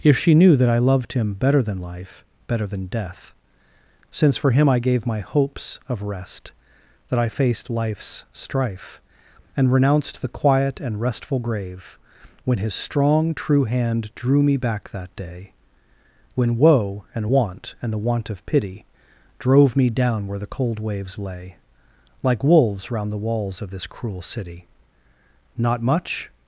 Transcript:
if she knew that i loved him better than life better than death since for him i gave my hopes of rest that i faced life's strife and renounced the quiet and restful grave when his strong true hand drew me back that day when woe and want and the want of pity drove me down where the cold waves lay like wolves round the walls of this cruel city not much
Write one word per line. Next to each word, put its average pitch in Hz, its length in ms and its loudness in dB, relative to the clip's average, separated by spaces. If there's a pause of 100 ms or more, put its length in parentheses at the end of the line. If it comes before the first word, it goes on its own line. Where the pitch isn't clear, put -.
if 147 140 6
she - 160 2
knew 170 220 8
that 123 140 2
i 120 100 2
loved 127 340 0
him 107 260 -2
better 139 220 2
than 101 200 -4
life 90 440 -12 (220)
better 107 200 -2
than 95 200 -6
death 95 440 -8 (800)
since 147 240 4
for 139 160 0
him 147 160 4
i 131 120 4
gave 123 260 0
my 110 160 -2
hopes - 680 -4
of 110 140 -4
rest 101 500 -8 (580)
that 123 80 0
i 120 120 2
faced 127 400 0
life's 113 640 -4
strife - 680 -6 (560)
and 131 160 4
renounced 135 500 2
the 127 60 -4
quiet 139 540 0
and 113 180 -4
restful 123 400 -4
grave 101 580 -8 (460)
when 127 140 2
his 104 160 -2
strong 151 600 0
true 143 300 0
hand 117 500 -2
drew 135 260 2
me 143 160 2
back 113 340 -4
that 90 240 -10
day 90 360 -12 (840)
when 120 220 2
woe 113 480 4 (100)
and 107 120 -2
want 107 580 -2
and 113 100 -2
the 107 60 -4
want 117 320 -2
of - 160 -8
pity 101 400 -2 (520)
drove 135 360 6
me 127 160 4
down 113 360 0
where 98 120 -6
the 101 80 -6
cold 117 320 -4
waves 104 400 -6
lay 92 380 -10 (680)
like 127 220 0
wolves 120 460 4
round 104 220 -4
the 107 40 -6
walls 104 440 -4
of 95 100 -8
this 95 160 -8
cruel 95 360 -8
city 87 460 -8 (880)
not 117 260 0
much - 480 -2 (160)